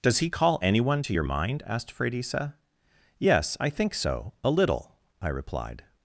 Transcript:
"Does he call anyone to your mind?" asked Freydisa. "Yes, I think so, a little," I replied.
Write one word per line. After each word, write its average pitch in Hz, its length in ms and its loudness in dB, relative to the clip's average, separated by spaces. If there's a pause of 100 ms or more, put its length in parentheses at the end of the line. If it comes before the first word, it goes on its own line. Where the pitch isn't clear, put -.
"Does 123 160 4
he 165 140 0
call 165 320 2
anyone 120 400 2
to 139 120 -4
your 82 120 2
mind?" 76 440 -2
asked 113 240 -6
Freydisa. 123 640 -4 (640)
"Yes, 131 420 2
I - 100 0
think 214 240 -2
so, 62 400 -4 (100)
a 131 60 2
little," 156 480 0 (240)
I 85 80 -2
replied. 62 540 -6 (200)